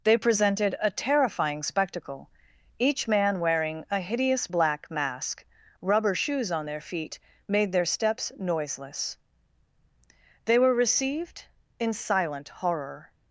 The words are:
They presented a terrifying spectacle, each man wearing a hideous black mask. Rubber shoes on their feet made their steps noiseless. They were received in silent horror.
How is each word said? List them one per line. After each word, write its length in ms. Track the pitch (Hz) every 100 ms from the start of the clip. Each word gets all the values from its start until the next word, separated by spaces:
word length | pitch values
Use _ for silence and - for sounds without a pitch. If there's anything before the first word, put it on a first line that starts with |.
They 140 | 214 226
presented 580 | 240 208 208 202 208 -
a 80 | 208
terrifying 720 | - 247 294 247 - 151 151
spectacle, 680 | 151 - 190 175 - 139 147 _ _ _ _ _
each 280 | 262 285 -
man 320 | 214 202 190
wearing 460 | 165 165 156 160 -
a 80 | 202
hideous 480 | 175 240 262 262
black 440 | - 175 160 151 -
mask. 540 | 156 139 127 - - _ _ _ _
Rubber 340 | 180 208 208
shoes 380 | 180 - 277 202
on 160 | 165 151
their 140 | 151
feet 380 | - 170 156 - _ _ -
made 240 | 202 202
their 140 | 180 170
steps 440 | - 220 220 - -
noiseless. 800 | 185 165 147 - 135 - - - _ _ _ _ _ _ _ _ _ _ _ _
They 140 | - 233
were 160 | 262
received 720 | 240 240 - 269 294 339 - - _ _ _
in 160 | 226
silent 540 | 214 - 196 165 143 147
horror. 600 | - 180 165 139 143 - _ _